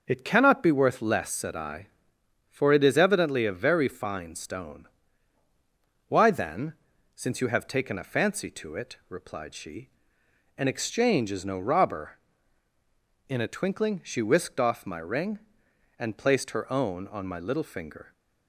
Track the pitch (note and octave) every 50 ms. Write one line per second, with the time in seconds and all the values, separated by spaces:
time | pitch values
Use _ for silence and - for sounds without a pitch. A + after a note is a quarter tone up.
0 | _ - B2+ - - - - A3+ C4+ C#4 C4 C4+ - E3+ D3 C3+ C#3 B2+ B2 -
1 | A#2 A2 A2 F#2 E2 - - - - F#2 D#2+ E2 D#2 D2+ D2 E2 G#2 _ _ _
2 | _ _ _ _ _ _ _ _ _ _ _ - C#3+ C#3+ C#3+ D3 C#3+ C#3 B2 D3+
3 | F3 F#3+ G3+ F3+ F3 D3 C3+ B2+ A2+ G#2 F#2+ F2+ G#2+ C#3+ F3 E3+ C#3 A#2+ - -
4 | - G#2 G2+ F#2 E2+ E2 E2 - - - G2 F#2 F2+ D#2 D2 D2 - _ _ _
5 | _ _ _ _ _ _ _ _ _ _ _ _ _ _ _ _ _ _ _ _
6 | _ _ C3+ E3 G#3+ A3+ F3 B2 F2+ D#2 D#2 F#2+ C#3 D#3+ - _ _ _ _ _
7 | _ _ _ - - C3 A2+ - C3 A#2 A#2+ A#2+ - - - C3 C3+ - G#2+ F#2
8 | - - - C#3 F#3 G#3 - - - E2+ _ - - D#2+ D2+ F#2+ A#2+ _ - _
9 | _ _ F#2 F2+ _ - - D#2 D2+ D2+ - - - D#2+ D2 G#2 C3 _ _ _
10 | _ _ _ _ _ _ _ _ _ _ _ - C#3 C3+ B2+ - - - - A3+
11 | A#3+ B3 G#3+ C#3+ A#2 F#2+ G2+ F#2+ F2+ G2 F#2+ F#2 F#2 A2+ D3+ F#3 F3+ G#2+ F2+ D#2
12 | D2+ - - _ _ _ _ _ _ _ _ _ _ _ _ _ _ _ _ _
13 | _ _ _ _ _ - C3+ B2 A2+ - - - - F#3+ F#3 - G#3+ G#3+ G#3 E3
14 | - - - B2+ A2 G#2 C#3+ F3 - - _ - B2 A#2 A2+ - - G2+ F2 E2
15 | E2 E2+ A2 C#3 F3 G#3+ G#3+ G3+ _ _ _ _ _ _ _ _ _ _ _ _
16 | B2 A2+ G#2 - - C3+ C3+ B2+ - - - A2+ G#2+ - B2+ C#3 C3 G2+ F2+ F2+
17 | G2 G2+ G#2 G#2 F#2+ F#2 F2+ E2+ E2+ G2+ C3+ D#3+ D3 - - G2 E2 D2+ - D2
18 | - - _ _ _ _ _ _ _